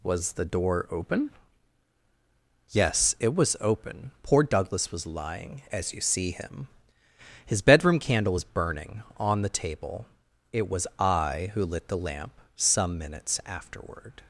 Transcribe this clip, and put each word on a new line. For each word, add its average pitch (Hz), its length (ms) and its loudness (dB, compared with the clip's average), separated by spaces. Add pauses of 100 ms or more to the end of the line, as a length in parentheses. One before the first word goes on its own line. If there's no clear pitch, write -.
"Was 90 300 -2
the 90 120 -2
door 90 460 0
open?" 180 400 -2 (1400)
"Yes, - 500 2
it 117 160 0
was - 260 2
open. 107 500 -2 (120)
Poor 143 200 6
Douglas 98 500 0
was 85 140 -10
lying 80 560 -10 (100)
as 95 200 -6
you - 80 -14
see 92 300 -2
him. - 380 -12 (760)
His 107 160 -2
bedroom 160 360 8
candle 104 380 2
is 87 100 0
burning 85 600 -4 (140)
on 104 240 2
the 101 80 0
table. 82 580 -6 (440)
It 110 160 -2
was 92 200 -4 (100)
I 87 560 0
who 107 100 0
lit 82 240 -4
the 95 100 -2
lamp 80 360 -6 (220)
some 90 420 0
minutes 76 480 -6
afterward." - 840 -14